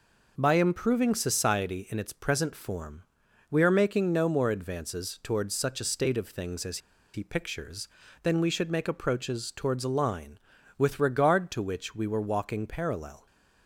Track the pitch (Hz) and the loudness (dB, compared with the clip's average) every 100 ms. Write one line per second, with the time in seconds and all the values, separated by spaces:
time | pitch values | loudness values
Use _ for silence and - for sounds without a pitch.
0 | _ _ _ - 139 165 180 175 226 240 | _ _ _ 0 4 6 4 2 2 4
1 | 240 220 131 - 117 104 95 92 - 107 | 2 2 0 2 2 2 0 -4 -4 -6
2 | 101 - - 143 156 - - 90 78 78 | -6 -6 -2 0 -2 -4 -8 -8 -8 -14
3 | - _ _ _ _ 147 175 190 202 202 | -20 _ _ _ _ 4 6 6 4 2
4 | 190 165 165 151 120 104 90 85 80 90 | 2 2 2 2 2 0 -4 -8 -6 -6
5 | 92 - - 110 101 - 131 - 113 - | -8 -10 -2 -2 0 -2 -4 -4 -6 0
6 | 131 120 92 - 87 90 92 87 _ _ | 0 0 -4 -8 -6 -6 -6 -8 _ _
7 | _ - 98 175 - - 80 95 - _ | _ -10 -6 -6 -6 -10 -10 -12 -14 _
8 | - - 170 165 170 - 170 165 160 160 | -20 -6 0 2 2 0 -2 -2 -2 -2
9 | - 123 - 120 117 - 135 127 127 135 | -2 -2 -2 -6 -6 -4 -2 -2 -2 0
10 | 139 87 73 76 _ - - - 139 - | 0 -2 -10 -20 _ -20 -20 0 0 4
11 | 139 123 143 185 175 - 98 90 - 110 | 2 6 4 4 0 -6 -4 -4 -6 -4
12 | 107 107 104 104 - 107 110 - 170 95 | -2 0 0 -2 -2 -6 -4 -4 -2 -4
13 | 73 71 _ _ _ _ | -8 -16 _ _ _ _